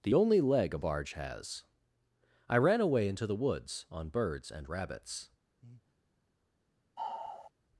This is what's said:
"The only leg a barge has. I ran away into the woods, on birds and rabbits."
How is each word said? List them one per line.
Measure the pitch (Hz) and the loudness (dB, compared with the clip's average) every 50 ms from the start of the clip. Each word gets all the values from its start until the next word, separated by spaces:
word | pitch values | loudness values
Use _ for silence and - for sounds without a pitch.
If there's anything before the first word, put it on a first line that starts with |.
| - | 4
"The | 104 123 | 4 6
only | 170 214 226 220 196 | 6 6 6 4 4
leg | 147 127 139 131 98 80 80 | 4 4 4 4 2 0 -2
a | |
barge | 76 80 82 76 73 71 - | -2 -2 -2 -2 -2 -4 -6
has. | - 78 69 67 62 52 - - - - _ _ _ _ _ _ _ _ _ _ _ _ _ _ _ _ _ - | -8 -10 -8 -8 -8 -10 -12 -12 -14 -14 _ _ _ _ _ _ _ _ _ _ _ _ _ _ _ _ _ 0
I | 120 | 2
ran | 123 127 175 208 240 | 4 6 6 4 4
away | 214 170 135 117 104 98 | 4 2 4 2 2 2
into | 95 98 113 | 0 -2 -2
the | 104 101 | -2 0
woods, | 104 131 135 92 67 58 - - - - _ | 0 0 0 0 -2 -6 -10 -12 -14 -12 _
on | - 80 82 80 | -8 -8 -8 -4
birds | 78 120 113 87 73 67 - - | -2 -2 -2 -2 -2 -6 -10 -12
and | - 76 71 | -12 -12 -10
rabbits." | 71 82 95 92 80 60 - _ - - - - _ _ _ _ _ _ _ - 120 123 120 _ _ _ _ _ _ _ _ _ _ _ _ _ _ _ _ _ _ _ _ _ _ _ - - - - - - - - - - - _ _ _ _ _ | -8 -6 -6 -6 -6 -8 -12 _ -14 -14 -14 -14 _ _ _ _ _ _ _ -20 -20 -20 -20 _ _ _ _ _ _ _ _ _ _ _ _ _ _ _ _ _ _ _ _ _ _ _ -8 -8 -6 -6 -8 -10 -12 -12 -14 -18 -20 _ _ _ _ _